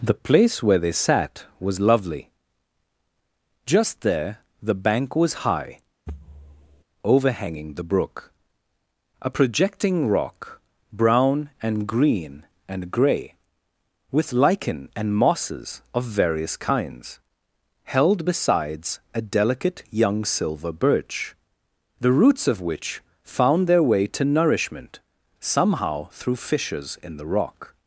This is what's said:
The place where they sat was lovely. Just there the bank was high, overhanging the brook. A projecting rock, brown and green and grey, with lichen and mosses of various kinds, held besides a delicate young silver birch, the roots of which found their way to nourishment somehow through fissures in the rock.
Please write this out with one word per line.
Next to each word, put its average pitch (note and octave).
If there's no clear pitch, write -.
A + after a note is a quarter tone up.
The -
place G3+
where G2
they E2+
sat -
was F#2
lovely. F#2+
Just G3+
there F2+
the G#2
bank G#2+
was D#3+
high, D2+
overhanging G2+
the E2+
brook. F2+
A B2+
projecting D#3
rock, -
brown B2+
and G#2+
green G2+
and F#2
grey, B2
with D3
lichen B2
and G#2+
mosses G#2
of B2
various E2+
kinds, -
held D#3+
besides E2
a A#2
delicate A2+
young G#2+
silver D#2+
birch, F#2+
the B2+
roots F#3+
of G#2+
which E2+
found D#3
their F3
way G#2
to -
nourishment C#3+
somehow G#2
through -
fissures D#2
in E2
the D2
rock. F2